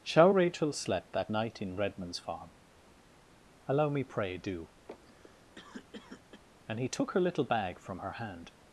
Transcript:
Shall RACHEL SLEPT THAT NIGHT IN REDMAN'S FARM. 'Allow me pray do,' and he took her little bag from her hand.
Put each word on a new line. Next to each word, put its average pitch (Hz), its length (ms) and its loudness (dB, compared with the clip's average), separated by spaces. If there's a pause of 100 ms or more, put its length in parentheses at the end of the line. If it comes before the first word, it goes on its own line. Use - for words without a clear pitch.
Shall 165 260 10
RACHEL 175 440 4
SLEPT - 420 -2
THAT 95 200 0
NIGHT 110 320 -2
IN 92 160 -6
REDMAN'S 95 420 -4
FARM. - 340 -10 (1160)
'Allow 147 220 2
me 143 140 -2
pray 92 340 -4
do,' 87 340 -8 (2000)
and 110 120 -6
he 131 80 -2
took - 240 -4
her 202 80 0
little 175 240 0
bag 101 340 -2
from 92 220 -10
her 95 140 -8
hand. 90 380 -12 (200)